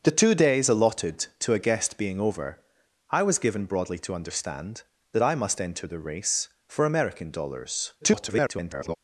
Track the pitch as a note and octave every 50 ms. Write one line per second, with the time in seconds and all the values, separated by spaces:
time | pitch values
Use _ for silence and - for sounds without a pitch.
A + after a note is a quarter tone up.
0 | - D#3 D#3 - A3 A3+ G#3+ D#3+ E3 C#3+ C3 C3+ C3 B2+ A#2 G#2+ A2+ A2 - -
1 | - E2+ D#2 - - - _ _ - - A2+ G#2 - A2+ A2+ G#2+ - - - -
2 | G#2+ G2 F#2 F#2+ G#2 G#2+ G2 E2 C#2+ C#2 - _ _ _ _ _ _ _ _ _
3 | _ _ - E3 G3+ G3+ F3 - - A#2 G2+ G2 G2+ F#2 G2 F#2 F#2 - F2+ E2+
4 | - - F#2 E2+ E2 E2 - - - F2+ D2 C2+ D#2 G2+ A2+ - - _ _ _
5 | _ _ - A2+ A#2+ C3+ E3 C#3+ A2 F#2+ - - F#2+ F2 E2+ - - D#2 E2+ E2
6 | D#2 D#2 D2+ F2+ - - - - - - _ _ _ _ - - D3 D3+ D#3 D#3+
7 | C#3 G2 - - F2 D#2+ D2+ E2 D2+ C#2+ C2+ B1+ A#1+ - - - - - - _
8 | - - G#3+ - - - - D#3 D3 B2 - F#2 F2 E2+ - - - - E2 _